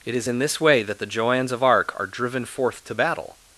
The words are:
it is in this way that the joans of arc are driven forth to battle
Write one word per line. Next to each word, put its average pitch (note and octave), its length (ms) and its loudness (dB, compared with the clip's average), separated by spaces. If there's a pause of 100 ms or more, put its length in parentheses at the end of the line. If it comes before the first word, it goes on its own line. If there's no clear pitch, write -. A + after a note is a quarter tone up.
it A#2+ 100 -6
is A#2+ 140 -2
in B2 120 -2
this D3 220 -2
way D3 220 6
that G2+ 160 -6
the - 60 -4
joans A#2+ 460 0
of B2 120 -2
arc A#2 360 4
are G2+ 80 -4
driven A#2+ 380 -4
forth A#2+ 400 -4
to A2+ 100 -10
battle C#3+ 440 -2 (200)